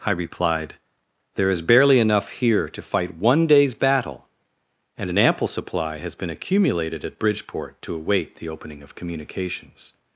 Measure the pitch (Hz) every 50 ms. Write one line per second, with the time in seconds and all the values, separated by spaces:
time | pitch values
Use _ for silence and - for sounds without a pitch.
0 | - 107 98 85 87 82 - - 87 85 82 80 80 76 - _ _ _ _ _
1 | _ _ _ _ _ _ _ - 98 95 92 85 82 87 117 127 139 139 139 123
2 | 113 110 110 101 - - - - 123 117 110 98 82 76 - - - - - 98
3 | 90 87 82 80 95 117 139 160 165 151 151 143 143 135 120 _ - 135 139 131
4 | - 73 65 - _ _ _ _ _ _ _ _ _ _ _ _ _ _ _ -
5 | 104 92 90 98 110 147 180 - 123 101 - - 87 - - 87 80 78 78 73
6 | 82 87 - - 95 85 80 - - - 185 208 202 135 95 85 80 80 80 76
7 | 80 80 - _ 110 107 101 - - - - 82 73 67 - _ - - 87 80
8 | 80 90 101 95 80 - _ - 85 80 78 73 - 78 73 71 71 69 - -
9 | 87 87 85 80 76 - - 98 92 90 - - - - _ - - - _ _
10 | _ _ _